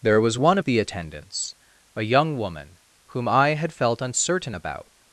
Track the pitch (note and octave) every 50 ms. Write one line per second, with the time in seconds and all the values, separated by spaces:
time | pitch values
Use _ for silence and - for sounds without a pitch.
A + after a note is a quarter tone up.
0 | - A2 G#2+ A2 A2+ A#2 A2 B2 C3+ E3 F#3+ G3 F3 C#3 B2 A2 G2+ - - F#2+
1 | E2 D#2 D#2 D2 C#2 - - - - - - _ _ _ _ _ _ _ _ A#2
2 | A2 A2 B2 C#3 D#3 D#3+ D3+ B2 G#2+ F#2+ E2+ D#2 C#2+ D2+ F2+ _ _ _ _ _
3 | _ _ - B2+ A#2+ A2+ A2 C3 C#3 D3 D3+ D3+ E3 E3 - - C3 A#2 A#2 -
4 | C3 B2+ B2 - - - F3+ F#3 - C3 G2+ E2+ - D#2 C#2 - - _ _ _
5 | _ _